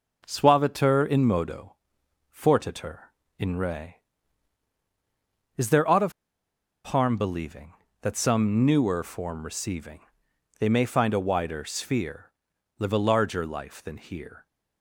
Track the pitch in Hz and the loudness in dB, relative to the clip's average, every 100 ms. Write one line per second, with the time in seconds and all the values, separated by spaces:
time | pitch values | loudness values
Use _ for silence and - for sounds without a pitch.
0 | _ _ - - 143 143 143 - 139 139 | _ _ -14 4 6 6 2 2 2 4
1 | 147 139 127 90 82 82 95 _ _ _ | 2 2 4 2 -2 -8 -16 _ _ _
2 | _ _ _ - 156 139 - - 80 - | _ _ _ 0 2 2 0 -10 -14 -14
3 | - _ _ _ 95 87 92 78 85 _ | -20 _ _ _ -4 -2 -4 -6 -12 _
4 | _ _ _ _ _ _ _ _ _ _ | _ _ _ _ _ _ _ _ _ _
5 | _ _ _ _ _ - 113 151 156 185 | _ _ _ _ _ -6 2 2 4 2
6 | 196 - _ _ _ _ _ _ - 139 | 2 -6 _ _ _ _ _ _ -4 0
7 | 127 110 101 87 78 - 78 _ _ _ | 0 0 -2 -4 -8 -12 -20 _ _ _
8 | 107 - 127 113 107 107 131 151 110 87 | -6 -2 2 2 2 4 4 4 2 -2
9 | 80 - 87 80 80 - - 87 73 78 | -6 -8 -8 -8 -10 -8 -6 -8 -10 -20
10 | _ _ _ _ _ _ 107 117 123 131 | _ _ _ _ _ _ 0 2 2 0
11 | 113 104 92 90 85 78 76 - - 127 | 2 0 0 0 -2 -8 -8 -10 -4 -4
12 | 80 71 - _ _ _ _ _ 104 104 | -4 -10 -20 _ _ _ _ _ -2 0
13 | 107 110 104 90 80 73 67 - - 73 | 2 2 2 -4 -6 -8 -12 -14 -14 -14
14 | - 87 71 - _ _ _ _ | -12 -14 -14 -20 _ _ _ _